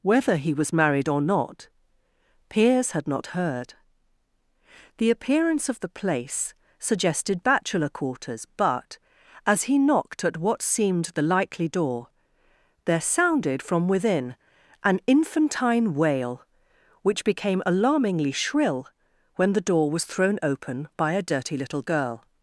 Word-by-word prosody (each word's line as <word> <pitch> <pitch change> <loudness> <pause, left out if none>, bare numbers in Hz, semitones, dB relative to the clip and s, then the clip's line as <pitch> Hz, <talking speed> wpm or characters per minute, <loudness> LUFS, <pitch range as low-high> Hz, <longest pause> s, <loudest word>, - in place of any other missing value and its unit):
Whether 210 0 +4
he 160 +2 -2
was 150 0 -2
married 150 -3 +3
or 145 -1 +1
not, 195 +7 -1 0.8
Piers 250 +3 +4
had 155 -3 -4
not 145 +4 -4
heard; 145 -9 -4 1.2
the 230 -1 +3
appearance 300 +4 +1
of 260 - -3
the 185 -1 -9
place 155 -9 -3 0.2
suggested 185 -3 0
bachelor 200 - +2
quarters, 130 -5 -8
but, - - -1 0.5
as 205 +4 +3
he 280 - +4
knocked 280 -6 +2
at 165 -2 -1
what 220 +5 0
seemed 185 -6 +1
the 155 -3 0
likely 185 -1 0
door, 130 -9 -3 0.8
there 165 -2 +1
sounded 295 - +2
from 175 0 0
within 185 - 0 0.5
an 195 -2 +3
infantine 255 - +3
wail, 135 -5 -1 0.5
which 200 +1 0
became 200 -2 0
alarmingly 190 - +2
shrill 140 - 0 0.5
when 185 +2 +3
the 215 +1 -1
door 160 -6 +3
was 165 +1 -1
thrown 190 +2 0
open 140 -1 -4
by 155 -2 0
a 195 +1 -2
dirty 145 -2 -2
little 140 +1 -5
girl. 135 -8 -3
175 Hz, 135 wpm, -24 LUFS, 145-215 Hz, 1.2 s, Whether